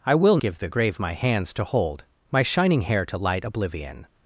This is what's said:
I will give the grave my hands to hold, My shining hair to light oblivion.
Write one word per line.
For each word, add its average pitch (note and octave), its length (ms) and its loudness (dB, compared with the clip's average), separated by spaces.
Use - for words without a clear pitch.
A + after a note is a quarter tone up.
I C#3 120 4
will F#3+ 240 6
give G2 200 -2
the F2 100 -6
grave A2 320 0
my E2+ 140 -2
hands G#2+ 400 0
to G#2+ 100 -4
hold, E2+ 400 -2
My C3 100 2
shining F3 400 2
hair F#2+ 240 0
to - 120 -8
light F#2 280 -2
oblivion. E2+ 640 -6